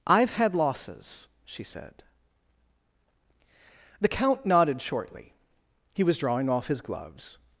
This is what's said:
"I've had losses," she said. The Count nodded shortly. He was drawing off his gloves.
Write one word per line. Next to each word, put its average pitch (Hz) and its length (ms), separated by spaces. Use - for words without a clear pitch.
"I've 226 240
had 214 240
losses," - 720
she - 180
said. - 400
The 208 80
Count 269 380
nodded 165 360
shortly. - 540
He 196 100
was 170 140
drawing 131 320
off 123 180
his 135 140
gloves. - 560